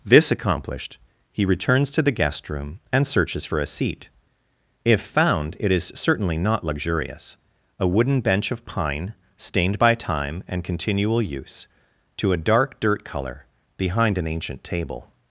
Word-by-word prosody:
This - - +9
accomplished, - - -3 0.3
he 100 - 0
returns 125 +9 +3
to 155 - +3
the 145 -1 +3
guest 75 - -2
room 75 +5 -8
and 135 +2 +4
searches 140 - +1
for - - -2
a - - -2
seat. - - -1 0.7
If - - +5
found, 80 +4 +1
it 100 - 0
is 90 -3 +3
certainly 85 -6 +1
not 105 +5 0
luxurious 75 +1 -3 0.4
a 95 - +2
wooden 120 +8 +3
bench 100 +1 +1
of 120 -1 -6
pine, 75 +8 -4 0.2
stained 95 +4 0
by 115 0 +6
time 75 -5 -4
and 90 -1 -5
continual 100 +6 0
use 70 - -6 0.5
to 95 - +1
a 90 - +2
dark 115 - +2
dirt 105 -1 +1
color, 65 -3 -8 0.3
behind 100 +2 +1
an 85 - -3
ancient 80 0 -6
table. 85 -1 -6
95 Hz, 155 wpm, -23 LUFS, 80-115 Hz, 0.7 s, This